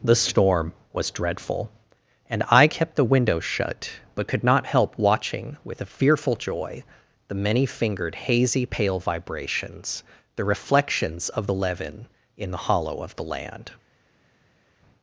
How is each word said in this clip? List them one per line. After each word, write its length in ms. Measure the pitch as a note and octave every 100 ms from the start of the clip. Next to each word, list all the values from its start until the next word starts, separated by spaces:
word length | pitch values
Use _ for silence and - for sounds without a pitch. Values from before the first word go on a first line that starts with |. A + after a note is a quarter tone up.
The 120 | A#2+
storm 580 | A#2+ - - F#2+ F2 D#2+ - _
was 180 | - D#2+
dreadful; 580 | - F2 E2 - F#2 G#2 _ _ _ _ _ _
and 160 | A2 -
I 180 | B2 D3+
kept 300 | - - -
the 80 |
window 360 | A#2+ C3 A#2 E2
shut, 600 | - - - - - - - -
but 140 | G#2
could 160 | A2
not 220 | A#2 C3+ C3
help 300 | C3+ G#2 -
watching, 600 | G#2 G#2+ - G#2 G#2 C#3+
with 180 | A#2+ -
a 40 | F#2+
fearful 500 | - C#3 D3+ - A#2
joy, 480 | - E2+ F2 - - - _ _ _
the 80 |
many 320 | G2 G2+ A#2 C3+
fingered 480 | - A2+ F#2+ E2+
hazy 500 | - - A#2+ B2 C3
pale 360 | B2 - G2+ F#2
vibrations, 1040 | F2+ E2+ E2+ D#2 C#2 - - F2 - - - - _ -
the 80 |
reflections 880 | G2+ G2+ - C#3 C#3+ - E2 E2 -
of 180 | - G2+
the 80 |
levin 540 | F#2+ F#2+ F2+ D2+ D#2+ A#2 _ _ -
in 140 | G2
the 60 | F2+
hollow 440 | - F#2+ D#2 D#2
of 140 | D#2+ -
the 80 |
land. 480 | E2 C#2 C#2+ - - - _ _ _ _ _ _ _ _ _ _ _ _